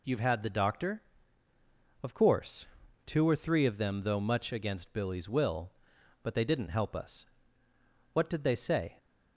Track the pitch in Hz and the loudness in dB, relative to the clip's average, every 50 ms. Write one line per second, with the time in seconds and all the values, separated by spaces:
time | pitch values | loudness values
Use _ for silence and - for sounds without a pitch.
0 | _ 131 127 104 113 127 120 107 104 113 98 107 98 101 - - 175 185 214 220 | _ -2 -2 0 2 0 0 0 -2 -2 0 2 2 2 0 -2 -6 -6 -6 -8
1 | _ _ _ - _ _ _ _ _ _ _ _ _ _ _ _ _ _ _ _ | _ _ _ -20 _ _ _ _ _ _ _ _ _ _ _ _ _ _ _ _
2 | - 127 - - 220 196 117 - - - - - - - - - - - - _ | -10 -10 2 6 6 6 6 4 0 -6 -10 -10 -12 -14 -18 -20 -20 -20 -20 _
3 | _ - - 151 156 160 156 147 - 165 165 160 143 123 104 101 107 101 98 101 | _ -2 0 2 4 4 2 2 2 0 2 4 4 2 2 0 -2 0 0 0
4 | 95 104 104 101 101 110 120 117 - - 123 110 101 104 98 90 - - _ 110 | 0 0 0 0 2 0 0 0 -2 -4 -6 -4 -4 -4 -4 -4 -8 -8 _ -4
5 | 101 92 92 90 87 98 110 147 147 104 82 80 87 92 _ _ _ _ _ _ | -4 -2 -4 -6 -6 -2 0 0 0 0 0 -4 -8 -10 _ _ _ _ _ _
6 | _ - _ _ _ 117 - 113 113 120 160 131 107 78 82 113 104 - - 87 | _ -20 _ _ _ -4 -2 -2 0 0 0 -2 -2 -2 0 -2 -2 0 -4 -8
7 | - - - - - _ _ _ _ _ _ _ _ _ _ _ _ _ _ _ | -8 -8 -14 -16 -16 _ _ _ _ _ _ _ _ _ _ _ _ _ _ _
8 | _ _ _ 160 165 - - 156 139 135 120 117 - - 170 117 85 85 - - | _ _ _ -2 0 0 -4 -2 0 0 0 0 0 0 0 0 0 -4 -12 -16
9 | _ _ _ _ _ _ _ | _ _ _ _ _ _ _